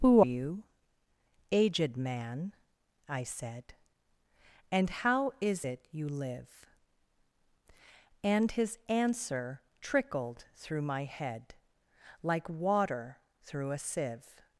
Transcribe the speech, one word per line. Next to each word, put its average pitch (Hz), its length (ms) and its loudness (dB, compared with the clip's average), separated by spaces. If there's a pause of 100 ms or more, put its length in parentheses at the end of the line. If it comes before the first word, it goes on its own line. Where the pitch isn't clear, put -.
'Who 247 200 10
you, 139 440 2 (880)
aged 170 440 4
man?' 127 560 -4 (560)
I 135 140 -4
said. 120 520 -10 (960)
'And 185 180 4
how 254 500 2
is 202 260 0
it 127 280 -8
you 151 160 -6
live?' 127 560 -8 (1600)
And 214 280 4
his 226 260 -2 (100)
answer 220 760 -2 (200)
trickled 131 640 -2 (100)
through 156 260 -6
my 143 220 -4
head, 123 520 -10 (680)
Like 165 260 -2
water 165 680 -2 (240)
through 139 300 -6
a 143 60 -4
sieve. 127 640 -6 (200)